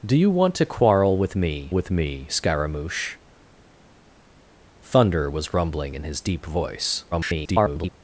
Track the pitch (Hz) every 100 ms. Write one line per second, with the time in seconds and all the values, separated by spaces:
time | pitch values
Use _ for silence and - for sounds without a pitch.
0 | 107 139 202 180 185 185 156 - 117 98
1 | 98 95 95 98 85 73 71 92 87 87
2 | 76 69 67 - - 76 76 76 80 -
3 | - - - - _ - - _ - -
4 | - - _ - _ - - _ - 131
5 | 110 82 71 76 76 90 85 76 71 67
6 | 78 71 - 82 76 85 80 - - -
7 | - 85 - 80 76 110 104 71 92 -